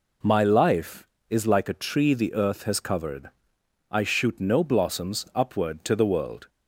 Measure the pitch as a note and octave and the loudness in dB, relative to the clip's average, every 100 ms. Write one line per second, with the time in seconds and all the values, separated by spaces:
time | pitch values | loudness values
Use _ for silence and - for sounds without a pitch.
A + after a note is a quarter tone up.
0 | _ _ G#2 G#2+ G#2 G#2+ E3+ F2+ D#2+ - | _ _ 2 4 6 6 4 2 -4 -16
1 | _ _ _ A2+ G#2+ G2+ F#2+ F#2 - D3 | _ _ _ -2 2 0 0 -8 -4 0
2 | D3 B2+ G#2+ - G2+ G2 A2 G2+ - F#2 | 0 0 0 0 -2 -2 -4 -6 -2 -4
3 | D#2+ C#2 C#2 _ _ _ _ _ _ G#2+ | -4 -10 -16 _ _ _ _ _ _ -4
4 | G#2 - A#2+ - G2 B2+ D#3+ A#2 F2 - | -2 0 -2 -2 0 0 2 0 0 -4
5 | F2+ G#2+ - - C3 G2+ E2 D#2+ - G#2+ | -6 -8 -6 -4 -4 -2 -4 -4 -4 0
6 | G#2+ F2 B1+ A#1 - _ | 2 0 -4 -10 -20 _